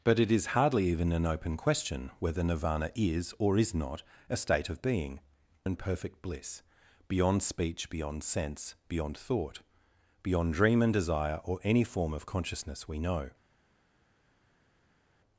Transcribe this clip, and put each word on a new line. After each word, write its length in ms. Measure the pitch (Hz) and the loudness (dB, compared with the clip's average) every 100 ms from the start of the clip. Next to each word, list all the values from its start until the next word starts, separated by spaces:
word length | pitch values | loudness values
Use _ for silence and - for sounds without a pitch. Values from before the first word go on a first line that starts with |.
But 160 | - 113 | 4 4
it 120 | 107 | 6
is 260 | 110 - 123 | 4 2 2
hardly 300 | 147 127 92 | 4 4 2
even 220 | 82 85 | 2 2
an 160 | 85 82 | 2 0
open 300 | 78 - 78 | 0 -4 -2
question 520 | - 151 - 67 65 - | 0 0 -2 -8 -10 -4
whether 260 | 85 82 | -2 0
Nirvana 480 | 85 82 80 78 80 | 0 0 0 -2 -2
is 400 | - 101 82 85 - | 0 0 0 -4 0
or 200 | 101 98 | 2 4
is 180 | 110 | 2
not 260 | 82 67 78 - - - | 0 -4 -8 -14 -20 -6
a 80 | 120 | -4
state 300 | - 76 - | 2 0 0
of 140 | 82 | -4
Being; 380 | 127 113 71 69 _ _ _ _ | -2 -2 -4 -10 _ _ _ _
and 140 | 95 90 | -6 -4
perfect 460 | - 90 95 - | -4 -4 -6 -10
bliss, 400 | 92 73 - - _ _ _ _ _ | -10 -8 -10 -14 _ _ _ _ _
beyond 360 | 92 90 98 | 2 4 4
speech, 480 | - - 85 82 - | 0 -2 -2 -2 -8
beyond 320 | 80 73 78 | -6 -4 -4
sense, 500 | - - 76 73 - - _ | -4 -2 -4 -6 -10 -12 _
beyond 280 | 85 73 | -4 -4
thought, 440 | - - 123 76 - _ _ _ _ _ _ | -6 -4 -2 -2 -10 _ _ _ _ _ _
beyond 320 | - 87 85 | 0 2 2
dream 260 | 78 107 117 | 4 4 6
and 100 | 117 | 4
desire 500 | 104 85 78 76 80 | 2 0 0 0 -4
or 160 | - 92 | -4 -4
any 200 | 101 117 | 2 2
form 280 | 110 98 80 | 2 0 -2
of 140 | 76 | -2
consciousness 600 | - 95 85 - - 69 - | -4 -4 -4 -8 -10 -12 -8
we 100 | 78 | -4
know. 320 | 87 85 65 - _ _ _ _ _ _ _ _ _ _ _ _ _ _ _ _ _ _ _ | -2 -2 -4 -12 _ _ _ _ _ _ _ _ _ _ _ _ _ _ _ _ _ _ _